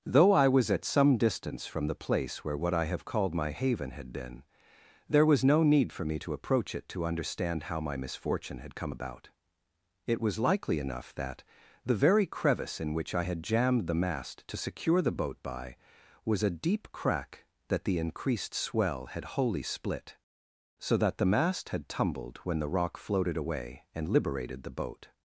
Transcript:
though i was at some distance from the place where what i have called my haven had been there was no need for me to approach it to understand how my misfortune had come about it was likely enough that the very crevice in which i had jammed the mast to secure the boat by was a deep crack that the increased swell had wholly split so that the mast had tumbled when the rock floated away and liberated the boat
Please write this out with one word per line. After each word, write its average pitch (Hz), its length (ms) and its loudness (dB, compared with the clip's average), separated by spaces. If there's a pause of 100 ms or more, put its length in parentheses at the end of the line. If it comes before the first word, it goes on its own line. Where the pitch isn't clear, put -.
though 147 260 8
i 147 160 6
was 127 240 4
at 92 140 0
some 139 320 6
distance - 500 0
from 76 180 -2
the 73 100 0
place - 480 -4
where 73 140 -2
what 85 160 0
i 82 120 0
have 82 200 -4
called 95 300 -2
my 76 160 0
haven 80 400 -2
had 65 200 -10
been 62 320 -10 (640)
there 151 180 4
was 143 180 6
no 143 180 6
need 147 320 4
for 95 100 -6
me 78 160 0
to 80 140 -4
approach 123 400 -2
it - 160 -8
to 87 160 -4
understand 85 580 -2
how 82 160 -4
my 73 180 -4
misfortune 67 640 -6
had 69 140 -12
come - 180 -6
about 64 400 -10 (800)
it 117 140 0
was 107 180 0
likely 123 400 0
enough 64 360 -6
that 65 280 -8 (420)
the 120 100 2
very 180 300 4
crevice 101 540 -2
in 78 140 -2
which 80 200 -2
i 87 120 0
had 87 200 -4
jammed 117 440 2
the 82 80 0
mast 82 520 -2
to 98 100 -6
secure 170 440 0
the 131 100 0
boat 73 300 -4
by 64 340 -8 (480)
was 110 200 0
a 101 60 2
deep 160 420 -2
crack - 540 -4 (220)
that 95 160 0
the 92 140 2
increased 82 560 -2
swell 78 540 -2
had - 260 -8
wholly 110 300 0
split - 520 -6 (640)
so - 200 0
that 95 200 2
the 104 80 2
mast 139 440 2
had 76 200 -6
tumbled 69 540 -2
when 82 160 0
the 73 100 -2
rock 87 280 0
floated 90 380 0
away 69 480 -4 (120)
and 80 120 -2
liberated 65 540 0
the 67 80 -10
boat 65 380 -8 (240)